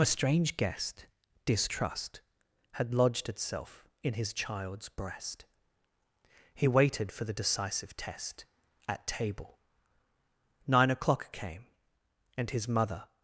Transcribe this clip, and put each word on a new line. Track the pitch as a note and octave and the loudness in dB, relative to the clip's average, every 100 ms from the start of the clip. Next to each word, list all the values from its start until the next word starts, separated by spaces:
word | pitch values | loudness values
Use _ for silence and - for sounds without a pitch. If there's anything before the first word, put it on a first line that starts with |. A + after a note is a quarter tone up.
A | |
strange | D#3 - C3+ D#3+ D#3+ - | 0 2 4 4 2 0
guest, | G2 - - - - _ _ _ | -2 -2 -10 -10 -20 _ _ _
Distrust, | - G#2+ - - G#2+ - - - _ _ _ _ _ | 0 2 0 -2 -4 -4 -12 -16 _ _ _ _ _
had | - A#2+ | -6 0
lodged | B2 B2 A#2+ - | 6 4 4 -6
itself | A2 - F2 - - _ _ | -6 -6 -6 -8 -18 _ _
in | C3+ | -4
his | G#2+ G#2+ | -2 -4
child's | - - G2+ F#2+ G2 - | -4 -6 -6 -6 -8 -10
breast. | - F#2+ - - - - _ _ _ _ _ _ _ _ - _ | -8 -8 -8 -10 -12 -18 _ _ _ _ _ _ _ _ -20 _
He | - C#3 | 0 4
waited | B2+ C#3+ - G2+ | 6 6 2 -6
for | - | 2
the | A2 G#2 | 2 2
decisive | G2+ - G2 - - | 0 0 -2 -6 -8
test, | - - - - - - _ _ _ - | -10 -10 -8 -12 -12 -20 _ _ _ -8
at | - - | -6 -6
table. | - A2 G2+ - _ _ _ _ _ _ _ _ _ _ _ - | -4 -4 -4 -12 _ _ _ _ _ _ _ _ _ _ _ 4
Nine | B2+ C3 | 6 6
o'clock | B2+ - C#3 - | 4 2 0 -2
came, | - F#2 E2 - _ _ _ _ _ _ - | -10 -10 -10 -18 _ _ _ _ _ _ -6
and | A#2 | -4
his | B2 A2 | -4 0
mother | A2+ A2 F2+ - _ | 2 2 -2 -12 _